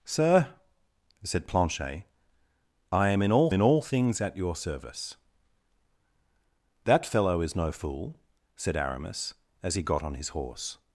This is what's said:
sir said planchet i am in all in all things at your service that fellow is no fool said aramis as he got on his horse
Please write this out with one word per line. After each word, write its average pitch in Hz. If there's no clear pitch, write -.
sir 165
said 90
planchet 80
i 98
am 101
in 101
all 147
in 95
all 139
things 123
at 95
your 90
service -
that 139
fellow 92
is 82
no 82
fool 76
said 82
aramis 69
as 87
he 95
got 76
on 73
his 69
horse -